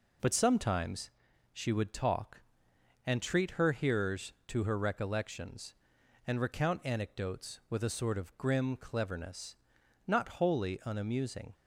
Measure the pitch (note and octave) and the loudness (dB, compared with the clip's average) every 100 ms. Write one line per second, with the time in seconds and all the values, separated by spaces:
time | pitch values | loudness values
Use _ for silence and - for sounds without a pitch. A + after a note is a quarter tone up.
0 | _ _ A#2+ - A#3 B3 - F2+ E2+ G2 | _ _ 0 4 6 6 4 2 0 -6
1 | - _ _ _ _ - - G#2+ G#2+ - | -10 _ _ _ _ -4 0 2 0 0
2 | B2+ - - - - _ _ _ _ _ | 0 0 -4 -16 -20 _ _ _ _ _
3 | - B2 - F3+ F#3 - E3 B2+ C#3+ A2+ | -2 -2 2 0 0 2 2 4 2 4
4 | G2 F#2+ - _ - A#2+ G#2 G#2 G2+ - | 2 -2 -8 _ -4 0 0 2 0 0
5 | G2+ G#2+ G#2+ - F#2 F#2+ - _ _ _ | -2 -2 -2 -8 -10 -10 -14 _ _ _
6 | _ _ - B2 B2 - D#3 F3+ C#3 A2+ | _ _ -2 0 0 2 0 2 -2 -2
7 | G#2 - F#2+ F#2+ - - _ A2+ A2+ - | -2 -2 -4 -4 -10 -16 _ -2 -2 0
8 | A#2 G2 F2 - C3 C3 C3 B2+ - A#2 | -2 -2 -4 -4 0 2 0 -4 -4 -4
9 | G#2+ F2 F2+ F2+ - - _ _ _ _ | -2 -4 -8 -10 -14 -16 _ _ _ _
10 | - G3 - - F3+ D3+ F#2+ F#2 A#2+ G#2+ | -2 0 -2 0 2 2 0 -2 -4 -2
11 | G#2 B2+ C3 - - - | 0 -2 -2 -6 -12 -16